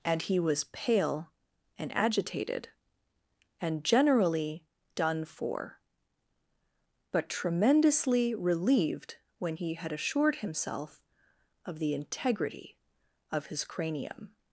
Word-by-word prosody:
and 165 0 +1
He 185 -1 +1
was 155 -4 +1
pale 170 - 0 0.5
and - - -6
agitated, 465 - 0 0.9
and 160 -4 -3
generally 180 - +4 0.3
done 160 -1 0
for; 155 - -7 1.3
but - - 0
tremendously 245 - +4
relieved 180 - +1 0.2
when 170 -3 -3
he 165 0 -4
had 165 -1 -7
assured 290 - +2
himself 155 - -5 0.6
of 160 -3 -8
the 150 -2 0
integrity 205 - -3 0.5
of - - -3
his - - -3
cranium. 165 +5 -6
175 Hz, 100 wpm, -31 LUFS, 160-235 Hz, 1.3 s, generally